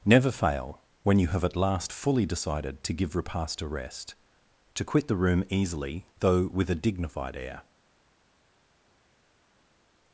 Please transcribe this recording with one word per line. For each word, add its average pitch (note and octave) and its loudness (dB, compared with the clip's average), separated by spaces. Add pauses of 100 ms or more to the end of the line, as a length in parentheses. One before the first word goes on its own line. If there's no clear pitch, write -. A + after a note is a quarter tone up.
Never B2+ 6
fail, C#2+ -2 (220)
when G2+ 6
you F2+ 4
have E2 0
at F2 0
last F#2+ 0
fully C3 0
decided D2+ -6
to - -4
give E2+ -2
repast E2 -6
a D#2+ -8
rest, C#2 -10 (600)
to G2 -4
quit - 0
the G#2 2
room F2+ 4
easily, E2+ -4 (140)
though F#2 4
with F2+ 0
a E2+ 0
dignified D#2+ -4
air. C2 -12 (2500)